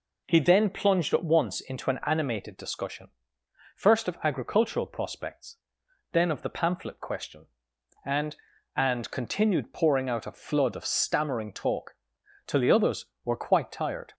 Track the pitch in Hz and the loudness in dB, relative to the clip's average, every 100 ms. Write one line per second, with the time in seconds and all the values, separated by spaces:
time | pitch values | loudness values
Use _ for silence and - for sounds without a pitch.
0 | _ _ - 165 143 196 214 - 202 185 | _ _ 2 4 6 4 4 2 2 2
1 | - - 156 160 113 - - 131 - 127 | 2 0 4 2 2 -6 -8 -4 -2 -2
2 | - 160 143 110 104 95 95 - 95 - | -2 0 0 -4 -6 -12 -10 -6 -8 -8
3 | 95 _ _ _ _ _ - _ 208 220 | -18 _ _ _ _ _ -20 _ 4 4
4 | - - 151 127 - 214 233 - 95 - | 0 -2 -4 -2 0 0 0 -2 -4 -6
5 | 101 - 82 - - - _ _ _ _ | -6 -6 -10 -12 -20 -20 _ _ _ _
6 | _ 165 175 143 127 - 170 180 - - | _ 0 0 -2 -6 -2 -2 -2 -8 -10
7 | - 101 - 78 78 _ _ _ _ _ | -8 -8 -8 -16 -20 _ _ _ _ _
8 | 139 143 151 - _ _ _ - 135 123 | -2 -2 -2 -8 _ _ _ 0 0 0
9 | 117 - 117 - 214 175 120 - 160 135 | -4 -6 -4 0 2 2 -2 2 2 4
10 | 131 120 104 - - 147 131 - - - | 0 -4 -4 -12 -2 2 2 0 -4 -4
11 | - 151 156 120 107 - 131 101 - _ | 0 0 0 -4 -6 -4 -2 -2 -6 _
12 | _ _ _ _ - 143 123 208 185 107 | _ _ _ _ -4 0 4 4 2 -2
13 | - _ - 117 - 175 - - 151 87 | -10 _ -4 -4 2 0 0 -6 -6 -6
14 | - | -10